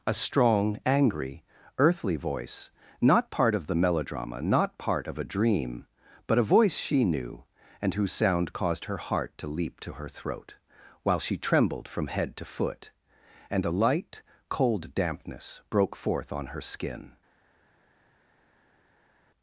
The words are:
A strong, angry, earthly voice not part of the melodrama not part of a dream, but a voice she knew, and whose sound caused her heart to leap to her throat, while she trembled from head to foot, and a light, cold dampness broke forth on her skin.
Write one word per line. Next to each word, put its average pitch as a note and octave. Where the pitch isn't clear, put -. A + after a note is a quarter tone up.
A A2
strong, G#2+
angry, D#2+
earthly C#3
voice C#2
not E3
part A#2+
of F2
the F2+
melodrama D2
not C3
part E2
of D2
a D2+
dream, C#2+
but A2+
a A2+
voice G#3
she C3+
knew, B1
and F#2+
whose G2+
sound F2+
caused F2
her G2+
heart D#2+
to -
leap D2+
to -
her D2
throat, -
while F2+
she -
trembled E2
from D#2
head D#2+
to -
foot, -
and F#2+
a F2
light, A2+
cold G#2+
dampness D#2
broke G2
forth D#2
on D2
her D#2
skin. A1